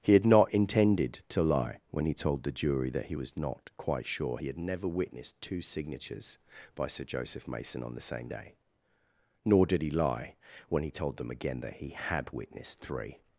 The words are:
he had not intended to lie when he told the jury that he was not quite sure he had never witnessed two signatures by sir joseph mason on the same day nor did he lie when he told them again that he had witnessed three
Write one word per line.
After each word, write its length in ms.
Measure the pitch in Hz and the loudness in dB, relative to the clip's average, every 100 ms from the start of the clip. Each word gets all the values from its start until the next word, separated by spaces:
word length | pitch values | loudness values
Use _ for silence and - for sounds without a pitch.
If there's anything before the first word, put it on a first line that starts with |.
he 120 | - | 8
had 120 | 101 | 8
not 260 | 110 110 - | 10 8 8
intended 680 | 104 101 113 104 101 69 - _ | 4 4 6 6 4 0 -4 _
to 140 | 95 | 2
lie 360 | 80 71 60 - _ | 4 4 0 -6 _
when 140 | 80 | -2
he 80 | 80 | 0
told 280 | 73 78 71 | 0 0 0
the 80 | 64 | -4
jury 380 | 65 76 67 64 | -2 0 0 -2
that 160 | 64 | -4
he 100 | - | -6
was 220 | 76 64 - | -6 -6 -6
not 340 | 71 - - - | -6 -6 -14 -8
quite 300 | - 67 60 | -4 -4 -4
sure 320 | - 69 60 | -4 -4 -4
he 100 | 67 | -6
had 120 | 71 | -6
never 300 | 87 92 95 | -6 -4 -4
witnessed 540 | 85 90 62 - - | -2 -4 -6 -10 -6
two 200 | - 90 | -6 -4
signatures 760 | - 82 76 65 - 50 - - _ - - - | -2 -4 -4 -8 -8 -8 -8 -10 _ -20 -18 -6
by 100 | 67 | -4
sir 180 | - | -4
joseph 440 | 67 65 65 - - | -4 -6 -4 -8 -8
mason 340 | 58 60 - | -6 -4 -6
on 140 | 60 60 | -6 -4
the 40 | |
same 300 | - 60 60 | -4 -4 -8
day 280 | 55 52 _ _ _ _ _ _ _ _ _ | -12 -12 _ _ _ _ _ _ _ _ _
nor 200 | 107 98 | 6 6
did 160 | 92 90 | 6 4
he 80 | 78 | 2
lie 460 | 78 76 58 - _ - - - | 2 0 0 -8 _ -20 -20 -2
when 160 | 78 | -2
he 80 | 76 | -2
told 240 | - 73 - | -4 -6 -6
them 140 | 60 | -10
again 300 | 62 71 64 | -6 -6 -6
that 140 | 60 | -8
he 140 | - 69 | -10 -12
had 420 | - - 80 - | -8 -4 -4 -4
witnessed 500 | 60 50 - - - | -10 -10 -10 -8 -8
three 380 | - 65 53 - _ | -8 -8 -8 -14 _